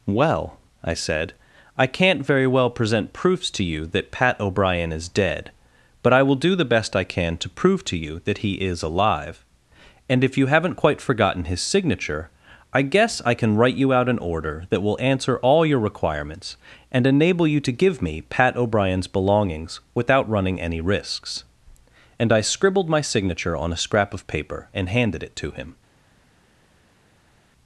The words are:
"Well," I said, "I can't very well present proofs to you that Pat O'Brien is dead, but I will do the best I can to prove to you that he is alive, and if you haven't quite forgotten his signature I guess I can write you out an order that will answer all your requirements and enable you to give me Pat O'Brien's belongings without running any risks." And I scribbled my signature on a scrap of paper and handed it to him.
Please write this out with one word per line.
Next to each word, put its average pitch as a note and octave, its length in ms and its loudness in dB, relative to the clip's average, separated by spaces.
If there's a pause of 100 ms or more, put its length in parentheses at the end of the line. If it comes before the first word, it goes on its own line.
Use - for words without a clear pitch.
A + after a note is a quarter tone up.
"Well," G2+ 500 0 (260)
I E2 120 -2
said, D#2+ 380 -4 (440)
"I C3 80 4
can't F3 400 0
very C3 220 2
well B2+ 240 2
present A2 420 -2
proofs - 380 -2
to - 120 -4
you D#2+ 220 -4
that F2 240 -4
Pat - 300 0
O'Brien F#2 520 0
is D#2 160 -8
dead, F2+ 440 -2 (500)
but A#2+ 100 4
I C3 120 6
will C#3 100 4
do D#3+ 220 2
the E3+ 100 0
best A#2 300 0
I F#2+ 80 2
can E2+ 340 -2
to - 120 -10
prove F#3 360 0
to F#2 120 -6
you D#2+ 280 -8
that G2+ 140 -4
he G2+ 140 -2
is F2+ 280 -4
alive, E2 640 -2 (640)
and B2+ 140 4
if C3 160 0
you C3 80 4
haven't D#3+ 260 2
quite - 280 2
forgotten G2+ 420 0
his F2 180 -4
signature F#2+ 720 -2 (420)
I C3 80 4
guess F#3+ 440 0
I A#2+ 100 2
can G#2+ 220 2
write A#2 180 4
you C3 180 2
out B2 160 2
an A#2+ 80 0
order D#2+ 540 -6
that G2 100 0
will G#2 180 0
answer C3 380 0
all D#3 300 4
your C#3+ 120 2
requirements D#2+ 800 -4 (340)
and B2+ 140 2
enable E3 400 4
you D3 140 2
to C#3 120 -2
give F3 300 0
me D#2+ 200 -4
Pat - 360 0
O'Brien's G2+ 500 0
belongings F#2+ 720 0 (120)
without C3+ 340 2
running F#2+ 320 0
any E2 220 -4
risks." - 640 -4 (760)
And A#2 140 2
I A2 100 6
scribbled F#3+ 480 0
my D#3 120 2
signature F#2 540 -2
on D#2+ 160 -2
a E2 60 -4
scrap - 380 0
of - 100 -14
paper D2+ 480 -8
and F#2+ 160 -4
handed G2+ 320 0
it - 140 -14
to D2+ 160 -8
him. C2 240 -14 (1900)